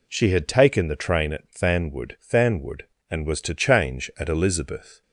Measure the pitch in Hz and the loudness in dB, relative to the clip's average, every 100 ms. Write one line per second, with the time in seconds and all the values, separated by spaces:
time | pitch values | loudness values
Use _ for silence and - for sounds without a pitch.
0 | _ - 107 92 78 - 139 110 82 73 | _ 0 2 2 2 4 4 4 -2 -4
1 | - 85 76 76 _ - 90 87 82 69 | -2 0 0 -6 _ -2 0 0 -2 -6
2 | 60 - _ 117 120 95 69 - - _ | -10 -14 _ 2 2 0 -6 -12 -16 _
3 | _ 80 78 76 - 80 - 123 71 64 | _ -6 -4 -4 -4 -4 2 2 2 -6
4 | - - 64 80 95 87 65 57 - - | -10 -8 -4 0 0 -2 -6 -10 -12 -20
5 | _ | _